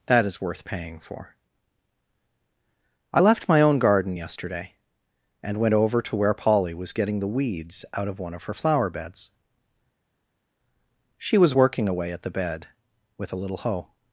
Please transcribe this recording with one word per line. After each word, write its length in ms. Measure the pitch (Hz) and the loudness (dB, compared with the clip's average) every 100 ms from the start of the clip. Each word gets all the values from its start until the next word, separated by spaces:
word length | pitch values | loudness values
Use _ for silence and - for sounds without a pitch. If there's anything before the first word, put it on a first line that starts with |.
| - | 4
That 180 | 120 | 4
is 160 | 101 - | 4 -4
worth 240 | 92 85 | -8 -8
paying 340 | - 90 82 82 | -8 -8 -8 -12
for. 360 | - - - _ _ _ _ _ _ _ _ _ _ _ _ _ _ _ _ _ _ | -14 -14 -14 _ _ _ _ _ _ _ _ _ _ _ _ _ _ _ _ _ _
I 80 | - | 4
left 300 | 196 226 - | 4 4 4
my 120 | 156 | 4
own 180 | 151 143 | 6 4
garden 360 | 110 101 95 | 4 4 2
yesterday, 600 | 90 85 - 87 87 90 _ _ _ _ _ _ _ | -6 -8 -10 -8 -8 -10 _ _ _ _ _ _ _
and 180 | - 104 | -6 0
went 140 | 113 | 2
over 280 | 107 110 120 | 4 4 2
to 140 | - 104 | -2 0
where 180 | 104 | 0
Polly 400 | 104 110 107 87 | 2 4 4 2
was 180 | 85 90 | -6 -6
getting 280 | - 101 104 | -2 -2 -2
the 80 | 98 | -2
weeds 580 | 120 135 85 80 - - | -2 -4 -4 -8 -12 -8
out 140 | - 101 | -6 -6
of 120 | 98 | -6
one 140 | 87 | -10
of 100 | 85 | -10
her 100 | - | -10
flower 360 | 104 156 147 98 | -4 0 0 0
beds. 420 | 85 80 - - _ _ _ _ _ _ _ _ _ _ _ _ _ _ _ _ _ _ _ | -4 -10 -14 -18 _ _ _ _ _ _ _ _ _ _ _ _ _ _ _ _ _ _ _
She 200 | - 208 | 0 4
was 180 | 170 | 6
working 360 | 131 131 - 104 | 6 4 2 -2
away 220 | 90 87 | -2 -4
at 100 | 87 | -6
the 80 | 95 | -8
bed 380 | 95 87 80 80 _ _ _ _ - | -4 -4 -6 -12 _ _ _ _ -12
with 140 | 101 | -8
a 60 | 95 | -6
little 200 | 95 95 | -6 -6
hoe. 360 | 120 92 - _ _ | -4 -6 -8 _ _